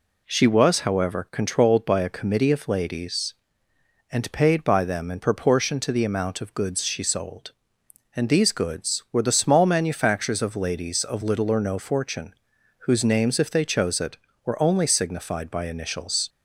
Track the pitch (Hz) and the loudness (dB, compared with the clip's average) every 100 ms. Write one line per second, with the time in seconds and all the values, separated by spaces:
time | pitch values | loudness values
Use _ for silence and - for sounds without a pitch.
0 | _ _ _ - 123 110 147 175 - 95 | _ _ _ 2 4 6 6 4 0 0
1 | 90 92 - - 107 - 117 113 - 95 | 0 -4 -6 -4 -2 4 4 4 2 0
2 | 90 - 101 107 135 143 - 98 85 85 | 0 -4 -2 0 2 0 -2 -2 -2 -6
3 | 87 - - - _ _ _ _ _ _ | -8 -6 -8 -12 _ _ _ _ _ _
4 | _ 120 - - 151 160 139 95 90 87 | _ -6 -4 2 2 2 2 2 2 -4
5 | 87 90 - 110 - 127 - 143 - 120 | -4 -2 -2 0 2 2 0 -4 -2 0
6 | 110 98 92 - 107 - 95 90 - - | 0 0 -4 -6 -10 -6 -4 -4 -6 -4
7 | 101 - 87 92 - _ _ _ _ _ | -4 -4 -6 -12 -18 _ _ _ _ _
8 | _ - 120 151 214 - 85 80 - - | _ -4 2 4 4 0 -4 -4 -6 -6
9 | _ 120 113 - - 147 185 170 165 151 | _ 0 2 2 4 6 6 2 0 0
10 | 117 104 - 107 107 107 90 87 85 87 | 0 0 -2 -2 -4 -2 -2 -2 -4 -6
11 | - 113 107 107 107 110 101 95 - 139 | -4 -4 -2 0 2 0 0 -4 -2 -4
12 | 131 - 82 _ _ _ _ _ - 120 | -4 -10 -10 _ _ _ _ _ 0 2
13 | 117 110 113 - 156 160 151 - 90 - | 4 2 2 0 0 0 0 0 0 -2
14 | 85 - _ _ - 117 156 190 160 - | -6 -8 _ _ -8 0 2 2 2 0
15 | 87 87 - 85 82 87 85 82 82 - | -2 -6 -6 -6 -4 -6 -6 -6 -8 -10
16 | 87 - - _ | -6 -6 -6 _